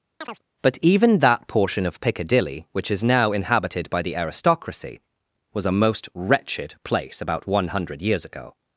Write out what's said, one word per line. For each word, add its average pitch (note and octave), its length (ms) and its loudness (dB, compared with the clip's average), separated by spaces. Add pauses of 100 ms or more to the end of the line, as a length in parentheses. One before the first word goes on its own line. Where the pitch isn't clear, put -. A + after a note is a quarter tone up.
(600)
But C3 200 2
even G3+ 380 6
that B2 280 4
portion G2 380 0
of F2 160 -4
Piccadilly F2 720 0
which G2 180 -4
is G2 120 0
now A#2+ 280 2
inhabited G2 580 -2
by F2 120 -2
the E2 160 -6
aristocracy E2+ 840 -2 (540)
was G2 120 -4
a F#2 60 2
most G#2+ 420 2
wretched F2+ 680 -2
place E2 400 -4
about E2 240 -4
one G2 220 0
hundred E2 340 -4
years F#2+ 240 0
ago. B1 320 -16 (200)